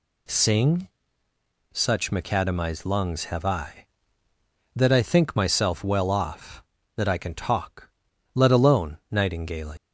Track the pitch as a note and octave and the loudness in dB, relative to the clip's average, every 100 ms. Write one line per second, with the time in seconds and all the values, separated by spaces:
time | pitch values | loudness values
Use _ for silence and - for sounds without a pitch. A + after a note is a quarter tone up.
0 | _ _ - - - G#2+ C3+ F3 F#3+ _ | _ _ -8 -2 2 2 2 2 -4 _
1 | _ _ _ _ _ _ _ - - A2 | _ _ _ _ _ _ _ -6 -2 -2
2 | - F#2+ - G2+ F#2 F2+ E2 D#2+ F#2 G2+ | -2 -4 -2 -2 0 -2 -4 -6 -4 -2
3 | F#2 E2 - E2+ F#2 F2+ D2+ - _ _ | -2 -6 -6 -6 -4 -4 -8 -16 _ _
4 | _ _ _ _ _ _ _ - B2+ B2+ | _ _ _ _ _ _ _ 0 2 4
5 | A2+ F3 D#3 - F#2 - G2 F2 G2 G2 | 4 2 2 0 0 0 -2 -2 -2 0
6 | F#2 G2+ F#2+ F2+ - - _ _ _ - | 0 -2 -2 -8 -18 -20 _ _ _ -4
7 | G2+ F2 F2 - - A2+ - - - _ | -2 -2 -4 -8 -2 -2 -4 -20 -20 _
8 | _ _ _ B2+ C3 B2+ C3+ C3 D#2 D2+ | _ _ _ 2 6 6 6 4 0 -10
9 | _ G#2 G2 E2+ E2 D#2+ D#2 D2 _ | _ -2 0 -2 -6 -6 -8 -12 _